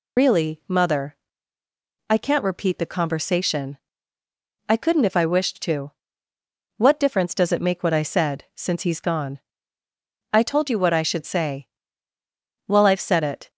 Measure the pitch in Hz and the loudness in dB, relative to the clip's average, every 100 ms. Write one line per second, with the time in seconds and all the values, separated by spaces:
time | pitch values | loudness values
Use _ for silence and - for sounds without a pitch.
0 | _ - 277 190 156 156 - 180 175 147 | _ 2 4 4 0 -6 -2 0 2 0
1 | 139 _ _ _ _ _ _ _ _ _ | -4 _ _ _ _ _ _ _ _ _
2 | _ 220 - 285 202 180 190 - 165 - | _ -2 0 0 -2 -2 -4 -2 -6 -4
3 | 170 160 - 180 - 147 139 143 _ _ | -2 -2 -2 -2 0 -4 -6 -12 _ _
4 | _ _ _ _ _ _ - 226 - 339 | _ _ _ _ _ _ -2 0 2 2
5 | 208 180 165 180 185 - - 147 143 _ | 2 2 2 0 -2 -6 -4 -4 -6 _
6 | _ _ _ _ _ _ _ _ 233 302 | _ _ _ _ _ _ _ _ 2 4
7 | 277 196 175 - 175 170 180 175 170 156 | 0 0 -2 0 0 0 -2 0 0 0
8 | 151 185 156 135 - - - 170 175 165 | 0 -2 -2 -4 -12 -10 -6 -2 -2 -2
9 | - 165 139 139 _ _ _ _ _ _ | -4 -4 -6 -10 _ _ _ _ _ _
10 | _ _ _ 214 233 294 302 220 180 165 | _ _ _ 0 2 -2 -2 0 2 0
11 | 160 160 - 175 156 139 - _ _ _ | -2 -6 -4 -4 -4 -6 -12 _ _ _
12 | _ _ _ _ _ _ - 208 208 190 | _ _ _ _ _ _ 0 4 4 2
13 | - 170 147 135 - | 2 0 0 -6 -14